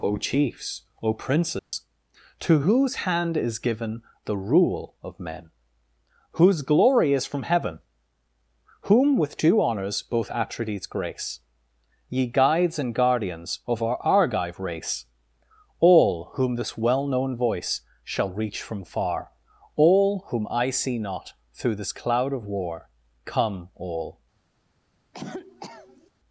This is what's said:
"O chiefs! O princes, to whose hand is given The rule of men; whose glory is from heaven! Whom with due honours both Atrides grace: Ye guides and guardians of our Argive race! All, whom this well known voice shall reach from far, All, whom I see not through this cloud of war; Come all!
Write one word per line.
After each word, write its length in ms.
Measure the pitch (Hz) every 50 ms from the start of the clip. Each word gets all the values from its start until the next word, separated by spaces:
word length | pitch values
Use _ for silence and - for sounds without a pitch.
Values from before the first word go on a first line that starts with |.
| -
"O 140 | 101 104
chiefs! 640 | 104 - - - 139 147 120 - - - - - - _ _ _ _ -
O 100 | 113 110
princes, 680 | - - - 135 165 170 - - 101 _ _ - - _ _ _ _ _ _ _ _ - _ _ _
to 220 | - - 165 147
whose 360 | 139 170 220 262 277 262 - - -
hand 320 | 190 175 170 175 170 160
is 240 | 156 - 120 110 -
given 420 | - 120 113 110 117 110 110 113 - - _ _ _
The 140 | - 104
rule 580 | 98 95 104 131 180 180 123 92 82 82 - _ _ -
of 160 | 90 - -
men; 320 | 92 80 80 82 82 80 _ _ _ _ _ _ _ _ _ _ _ _ _ _ _ _
whose 300 | - - 165 196 190 151
glory 500 | 135 - 151 156 202 254 277 240 180 143
is 140 | 139 131 -
from 180 | - - 143 120
heaven! 360 | - 170 175 131 90 82 - _ _ _ _ _ _ _ _ _ _ _ _ _ _ _ _ _ _ _ _ -
Whom 340 | - 202 240 277 294 285
with 180 | 214 156 - -
due 260 | - - 160 214 220
honours 400 | 165 127 113 101 95 101 101 -
both 280 | - _ 123 117 110 -
Atrides 580 | - 120 110 - - - 113 107 104 98 -
grace: 540 | - - 104 90 85 87 - - - - - _ _ _ _ _ _ _ _ _ _ _ _ _
Ye 200 | _ 127 131 131
guides 520 | 123 120 139 131 139 156 170 180 170 - -
and 160 | 135 120 113
guardians 640 | - 127 127 127 120 110 92 85 82 85 - - - _
of 160 | - 120 113 117
our 140 | 113 123
Argive 640 | - - 151 180 202 180 131 110 95 87 87 85 -
race! 420 | 95 87 85 80 - - - - - _ _ _ _ _ _ _ _ _ _ _ _ _ _ _
All, 500 | 165 180 180 160 123 101 90 82 85 - -
whom 200 | - 131 123 123
this 220 | 117 113 - -
well 280 | - 110 117 127 135 143
known 300 | 143 135 127 135 135 127
voice 460 | 117 123 117 101 90 - - - - _ _ _ _
shall 280 | _ - - - 107 95
reach 320 | 92 104 110 107 - -
from 240 | - - 113 101 92
far, 460 | - - 110 98 90 87 80 - - _ _ _ _ _ _ - _ _
All, 440 | - 151 165 185 196 196 196 202 190 -
whom 200 | - - 113 107 -
I 200 | - 120 123 131
see 280 | 123 - - 135 123
not 360 | 117 107 98 92 87 - - - _ _ _
through 240 | _ - - 123 110
this 160 | 101 101 -
cloud 400 | - - - 123 120 123 127 139
of 140 | 139 127 104
war; 440 | 101 101 98 90 85 82 82 - _ _ _ _ _ _ _ _
Come 440 | - - 135 117 107 101 92 85 90 _
all! 460 | - 90 90 82 82 80 76 - _ _ _ _ _ _ _ _ _ _ _ _ _ _ _ _ _ _ _ _ - - - - 381 - - - - - - - - - - - - _ _ _ _ _ _